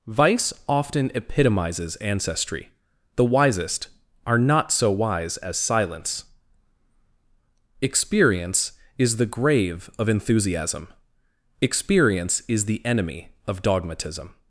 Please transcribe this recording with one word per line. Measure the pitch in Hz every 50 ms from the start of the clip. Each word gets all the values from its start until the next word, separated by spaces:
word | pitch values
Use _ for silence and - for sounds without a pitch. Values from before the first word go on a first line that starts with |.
| _
Vice | 113 110 120 147 170 226 240 - - - - -
often | - 143 143 143 - - 147 131 135 -
epitomizes | 120 - - - - 139 123 104 95 85 85 85 - 85 80 -
ancestry. | - 107 104 101 98 - - 82 - - - - 71 - - _ _ _ _ _ _ _ _ _
The | - 123
wisest | 120 123 135 143 139 110 90 85 - - - - - - _ _ _ _ _ _
are | 117 117 117
not | 123 135 151 156 - -
so | - - 123 104
wise | 98 98 113 110 95 85 85 85 -
as | - - 92 85 -
silence. | - - 117 113 104 85 82 76 - - - - - - - _ _ _ _ _ _ _ _ _ _ _ _ _ _ _ _ _ _ _ _ _ _ _ _ _ _ _ _ -
Experience | 135 131 - - - - 208 214 180 127 95 87 87 87 92 - - - - _ - _ _
is | - 127 120 113
the | 110 120
grave | 107 - 113 123 151 151 123 95 87 85 90 - - - -
of | 113 110
enthusiasm. | 110 104 - - 117 110 98 95 85 80 80 80 - 76 80 - - _ _ _ _ _ _ _ _ _ _ _ _ _
Experience | - 123 - - - - 196 185 151 110 98 90 87 90 - - -
is | - 117 107 104
the | 104 107 - -
enemy | 120 120 113 90 82 73 80 - - - _ _
of | - 101 92
dogmatism. | - 110 95 92 82 82 80 - - 80 78 76 69 90 - _ _ _